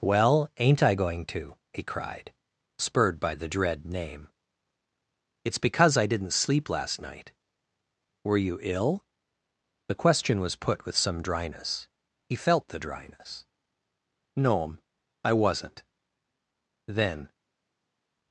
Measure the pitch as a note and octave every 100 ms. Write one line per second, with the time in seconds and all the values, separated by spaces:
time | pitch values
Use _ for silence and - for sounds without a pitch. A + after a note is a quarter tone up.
0 | G2 G2+ A#2 D3+ D3 - A#2+ C#3+ C3 G2
1 | F2 E2+ E2 E2+ C#2+ - _ - - -
2 | - - - _ _ _ _ - - -
3 | G#2 D#2+ E2+ D2 D#2+ F#2+ F#2 D2+ D#2+ F2+
4 | D#2+ D2 D#2 _ _ _ _ _ _ _
5 | _ _ _ _ A#2 - B2 - E3 C#3
6 | G#2+ A2 F#2 - - D3 D3+ D#2 C#2 -
7 | C#2+ C#2 - _ _ _ _ _ _ _
8 | _ _ G#2 G#2 F#2+ F2 F#2+ F2+ A#2 G3
9 | _ _ _ _ _ _ _ _ - G2
10 | E3+ D3+ - G#2 F2+ - - F#2+ - -
11 | G2+ E2+ F2 E2+ E2+ D2 - - - _
12 | _ _ _ B2 - E3 - D#2 D2 C2+
13 | - - - - _ _ _ _ _ _
14 | _ _ _ - C3 G2 D#2 D#2+ _ _
15 | _ _ A2+ A2+ G2+ G2 - - _ _
16 | _ _ _ _ _ _ _ _ - G#2
17 | G#2 D2+ C#2 _ _ _ _ _ _ _
18 | _ _ _